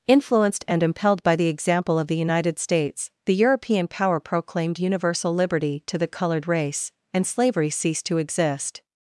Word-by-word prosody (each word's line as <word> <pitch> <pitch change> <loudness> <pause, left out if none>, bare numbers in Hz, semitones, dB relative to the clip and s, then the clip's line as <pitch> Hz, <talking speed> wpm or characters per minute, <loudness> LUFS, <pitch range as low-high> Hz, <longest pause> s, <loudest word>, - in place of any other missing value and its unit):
Influenced 235 -6 +4
and 170 -1 +1
impelled 180 +4 +2
by 170 -1 +5
the 170 0 +1
example 165 +1 +1
of 160 - -2
the 160 - -1
United 165 0 0
States, 160 -6 -1
the 195 - +3
European 225 -4 +2
power 185 -2 0
proclaimed 170 +1 -3
universal 175 -2 0
liberty 160 -5 -1
to 175 - -4
the 170 0 -1
colored 165 -2 -3
race 155 -3 -1 0.2
and 185 0 +1
slavery 240 -11 +1
ceased 155 +1 -1
to 170 - 0
exist. 155 -3 -2
170 Hz, 165 wpm, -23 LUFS, 160-185 Hz, 0.2 s, by